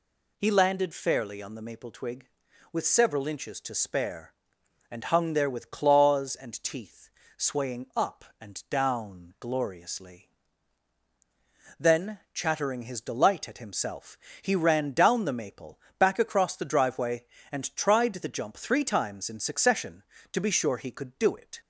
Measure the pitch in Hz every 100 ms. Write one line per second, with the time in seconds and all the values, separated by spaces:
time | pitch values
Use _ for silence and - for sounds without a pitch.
0 | _ _ _ _ 208 196 185 190 185 -
1 | 180 139 104 101 98 110 113 113 120 -
2 | 123 127 - _ _ _ _ 165 - -
3 | 233 143 139 147 - 101 - - - 139
4 | 113 85 82 _ _ _ _ _ _ 117
5 | - 170 165 151 143 123 - - 143 143
6 | 143 143 135 - 123 - - 135 101 -
7 | - _ _ _ - 147 135 123 131 -
8 | 170 - - _ 104 98 - 139 135 123
9 | 104 90 87 _ 120 127 117 90 85 -
10 | 92 90 _ _ _ _ _ _ _ _
11 | _ _ _ _ _ _ - - 160 160
12 | 196 202 _ - 170 156 143 127 117 117
13 | - 117 175 190 - - 110 - 113 87
14 | - - - - - 190 165 156 147 131
15 | 190 247 175 123 101 - 78 - _ _
16 | 190 190 220 202 185 - 151 147 131 123
17 | 120 120 _ - - 143 131 - - 214
18 | 240 185 143 - 107 - - 285 277 190
19 | 110 101 - 110 - - 247 226 98 87
20 | _ - - 185 202 - 151 123 131 -
21 | 131 _ 214 - - -